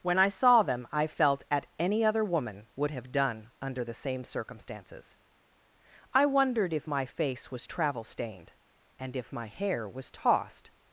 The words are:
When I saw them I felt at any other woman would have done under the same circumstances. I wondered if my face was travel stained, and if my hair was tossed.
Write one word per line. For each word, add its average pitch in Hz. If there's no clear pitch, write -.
When 180
I 190
saw 240
them 123
I 151
felt 143
at 143
any 208
other 214
woman 120
would 147
have 127
done 123
under 127
the 113
same 131
circumstances. -
I 277
wondered 262
if 151
my 139
face 135
was -
travel 139
stained, 104
and 131
if -
my 117
hair 123
was 127
tossed. 113